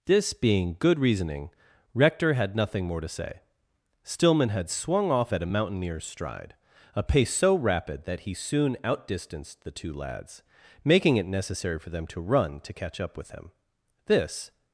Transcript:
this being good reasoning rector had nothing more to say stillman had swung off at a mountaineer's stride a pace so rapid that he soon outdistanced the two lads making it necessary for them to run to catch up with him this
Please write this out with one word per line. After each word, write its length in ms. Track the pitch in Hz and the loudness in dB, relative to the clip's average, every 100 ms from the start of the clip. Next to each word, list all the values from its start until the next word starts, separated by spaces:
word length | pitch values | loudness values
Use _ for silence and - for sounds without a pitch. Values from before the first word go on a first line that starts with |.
this 280 | - 202 196 | 4 4 2
being 440 | - 117 98 87 82 | 0 4 4 2 2
good 180 | 165 165 | 2 4
reasoning 540 | 127 101 82 71 73 _ _ _ _ | 4 2 0 -4 -8 _ _ _ _
rector 400 | 117 151 - 160 | 4 4 4 0
had 220 | 131 98 | 2 0
nothing 300 | 107 104 104 | 0 0 0
more 160 | 90 82 | -2 -4
to 80 | 78 | -6
say 320 | - - - _ _ _ _ _ _ | -6 -8 -10 _ _ _ _ _ _
stillman 460 | - - 170 160 123 | -14 2 4 4 2
had 200 | 104 85 | 0 -4
swung 420 | - - 190 196 | -6 -2 0 2
off 200 | 127 120 | 0 2
at 120 | 92 | -2
a 100 | 87 | 0
mountaineer's 540 | 104 101 98 90 80 - | 0 0 -2 -4 -6 -10
stride 480 | - 73 50 50 - _ _ - - | -10 -8 -8 -14 -20 _ _ -8 -6
a 80 | |
pace 300 | - 147 113 | 2 2 2
so 200 | - 185 | 2 2
rapid 500 | 190 113 87 - 69 | 4 2 0 -4 -10
that 180 | - 90 | -8 -8
he 120 | - | -8
soon 440 | 90 - 147 143 120 | -10 -2 0 0 0
outdistanced 800 | 110 - - 90 - 78 73 - | -4 -4 -4 -6 -6 -12 -12 -14
the 80 | - | -14
two 200 | - 82 | -10 -10
lads 500 | 71 69 55 50 - _ _ - - | -8 -8 -10 -14 -20 _ _ -20 -6
making 340 | 139 185 180 117 | 4 4 6 2
it 100 | 90 | 2
necessary 520 | 98 - 95 92 80 | -2 -2 -4 -4 -4
for 100 | - | -6
them 160 | 82 80 | -8 -8
to 120 | - | -8
run 400 | 85 135 85 73 | 0 0 0 -6
to 100 | - | -14
catch 280 | - 87 - | -10 -10 -8
up 180 | 87 - | -8 -8
with 140 | 78 | -14
him 200 | 80 82 _ _ _ _ _ - | -16 -18 _ _ _ _ _ 0
this 460 | 202 76 - - _ _ | 2 2 -8 -14 _ _